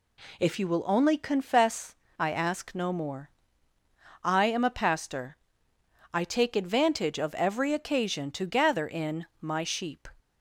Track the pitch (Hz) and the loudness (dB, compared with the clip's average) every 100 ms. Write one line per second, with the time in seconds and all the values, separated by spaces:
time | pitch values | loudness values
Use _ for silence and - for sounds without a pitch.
0 | _ _ - - 170 - 185 170 - 208 | _ _ -20 -2 -2 0 0 0 2 4
1 | 294 302 - 285 - 247 226 - - _ | 4 2 0 -2 4 4 4 0 -12 _
2 | _ - 160 151 170 190 - 185 180 175 | _ -4 -2 0 -2 -2 -6 -4 -2 -2
3 | 151 135 151 _ _ _ _ _ _ _ | -4 -8 -14 _ _ _ _ _ _ _
4 | - - 165 185 214 233 247 247 196 160 | -20 -6 2 4 4 4 0 2 2 2
5 | - 139 127 - _ _ _ _ _ _ | -2 -8 -8 -14 _ _ _ _ _ _
6 | - 170 175 240 240 214 180 226 320 302 | -6 -4 -2 0 0 0 0 2 2 2
7 | 156 147 147 - 185 214 277 294 - 277 | -2 -2 -4 0 0 2 0 -2 0 0
8 | 214 - 143 - 185 247 311 214 151 165 | 0 -4 -6 -6 -2 2 2 2 -4 -4
9 | 156 156 165 _ 156 160 165 - 170 - | -4 -4 -8 _ -4 -4 -4 -6 -6 -10
10 | - - _ _ | -18 -20 _ _